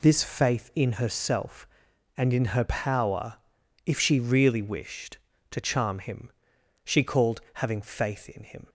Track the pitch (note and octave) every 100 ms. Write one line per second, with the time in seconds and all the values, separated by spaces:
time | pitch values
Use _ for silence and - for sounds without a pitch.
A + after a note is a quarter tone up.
0 | D3+ D3+ - - C3 A#2+ - - C3 G2+
1 | A#2+ - - A2+ - - - _ _ _
2 | _ - B2+ B2 A#2 A#2+ A2+ - C#3 C3
3 | G#2+ F#2+ A2+ - _ _ _ _ - C#3+
4 | - C#3 A#2+ C3 C3+ A2+ G2+ G#2 - -
5 | - - _ _ _ - - C3+ A2 F#2+
6 | - - A#2+ _ _ _ _ _ - D#3+
7 | C3 C#3 A#2 A2+ - - A#2 G#2+ - -
8 | A2 G2+ - - A2 - -